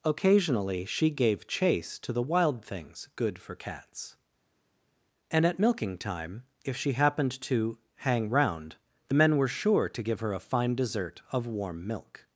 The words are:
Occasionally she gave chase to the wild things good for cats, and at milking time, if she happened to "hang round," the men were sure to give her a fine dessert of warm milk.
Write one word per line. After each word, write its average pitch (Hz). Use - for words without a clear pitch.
Occasionally 151
she 156
gave 117
chase 123
to -
the 120
wild 151
things 82
good 98
for -
cats, -
and 160
at 175
milking 196
time, 90
if 127
she 139
happened 143
to 113
"hang 117
round," 90
the 139
men 156
were 135
sure 143
to 110
give 110
her 110
a 92
fine 123
dessert 104
of 123
warm 98
milk. -